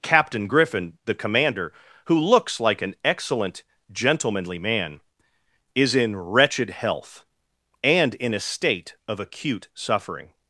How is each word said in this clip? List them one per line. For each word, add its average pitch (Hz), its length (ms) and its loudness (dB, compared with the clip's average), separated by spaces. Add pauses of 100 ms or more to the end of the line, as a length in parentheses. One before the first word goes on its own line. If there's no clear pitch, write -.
Captain 131 460 2
Griffin, 104 480 0 (120)
the 113 100 -2
commander, 110 580 -2 (320)
who 165 140 4
looks 208 400 2
like 110 220 2
an 95 220 -4
excellent, 127 600 -2 (280)
gentlemanly 101 680 -2
man, 90 420 -4 (720)
is 127 200 2
in 117 200 2
wretched 107 540 2
health, - 540 -6 (580)
and 143 340 4
in 120 180 -2
a 101 60 -2
state - 560 -4 (120)
of 101 120 -6
acute 104 540 -6
suffering. 90 560 -4 (200)